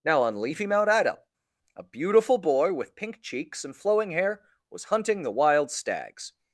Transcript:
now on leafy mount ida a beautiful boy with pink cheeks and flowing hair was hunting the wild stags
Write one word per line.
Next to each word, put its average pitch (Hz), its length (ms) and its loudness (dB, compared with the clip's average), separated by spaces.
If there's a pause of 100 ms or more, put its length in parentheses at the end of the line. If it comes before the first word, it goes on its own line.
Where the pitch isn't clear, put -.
now 151 200 4
on 110 180 -2
leafy 151 240 -4
mount 208 240 2
ida 214 300 2 (560)
a 92 80 -18
beautiful 202 540 2
boy 165 360 2
with 127 220 -8
pink 214 260 -12
cheeks - 420 -10
and 135 120 -14
flowing 214 340 0
hair 196 320 -2 (300)
was - 140 -16
hunting 214 360 0
the 127 80 -4
wild 147 400 4
stags - 640 -8 (200)